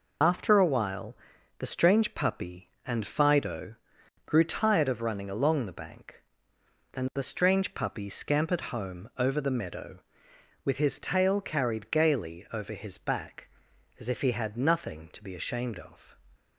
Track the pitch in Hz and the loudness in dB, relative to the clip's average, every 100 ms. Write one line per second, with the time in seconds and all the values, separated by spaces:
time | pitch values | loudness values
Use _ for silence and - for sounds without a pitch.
0 | _ _ 160 180 - 208 175 131 101 95 | _ _ 2 4 4 6 6 4 0 -4
1 | 101 - - _ _ _ 127 - 170 214 | -8 -14 -20 _ _ _ -6 4 6 6
2 | 214 - 131 - 90 90 _ _ - 117 | 2 0 -2 -2 -8 -8 _ _ -4 -2
3 | 101 - 147 147 98 82 87 - _ _ | -2 2 4 4 2 -6 -8 -14 _ _
4 | _ _ - 156 160 - 214 196 131 110 | _ _ 2 2 4 0 2 2 2 0
5 | 113 101 98 104 143 160 104 85 80 95 | -2 -2 -4 0 2 2 -2 -6 -12 -14
6 | - - _ _ _ _ _ _ _ - | -20 -20 _ _ _ _ _ _ _ -4
7 | 131 139 - - 180 190 196 - 104 - | -2 -2 -6 0 2 2 -2 -4 -4 -4
8 | 101 - - 147 156 175 - 120 95 90 | -4 -4 0 0 2 -2 -2 -4 -4 -8
9 | 107 - 127 139 135 127 92 85 85 85 | -12 -2 0 0 0 -2 -2 -8 -10 -14
10 | _ _ _ - _ _ - 131 147 - | _ _ _ -20 _ _ -2 2 2 2
11 | - 180 185 202 - 156 123 110 - 156 | -2 2 2 0 -2 -2 0 -2 0 2
12 | 160 135 82 85 - 113 104 101 101 - | 4 2 -2 -10 -8 -6 -6 -8 -8 -6
13 | - 120 78 - - _ _ _ _ _ | -2 -2 -4 -16 -20 _ _ _ _ _
14 | 110 123 131 110 107 107 147 165 - 78 | -4 0 0 0 -4 0 2 2 -2 -10
15 | 85 - 101 90 - 123 123 - - - | -14 -14 -10 -8 -6 -4 -4 -6 -12 -20
16 | - - - - _ | -20 -20 -20 -20 _